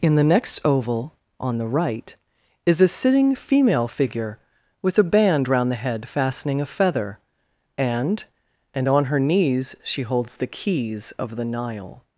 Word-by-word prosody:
In 155 -3 +4
the 150 - +5
next 170 +10 +3
oval 130 -1 0 0.3
on 125 -3 -3
the 115 - -3
right 135 -2 -3 0.5
is 170 +1 +4
a 185 - +9
sitting 270 +7 +4
female 255 - +3
figure 115 -3 -3 0.4
with 185 +1 -1
a 210 - +8
band 175 -8 +3
round 125 -2 +2
the 125 -2 -4
head 120 -3 -4
fastening 140 +1 -2
a - - -3
feather, 140 - -1 0.6
and 135 - -1 0.5
and 135 -1 -2
on 140 +2 +4
her 140 +2 0
knees 135 -4 +1
she 135 - -3
holds 120 0 -3
the 130 - -3
keys 115 - -4
of 115 -3 -6
the 120 0 -4
Nile. 120 -1 -7
130 Hz, 165 wpm, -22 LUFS, 120-165 Hz, 0.6 s, a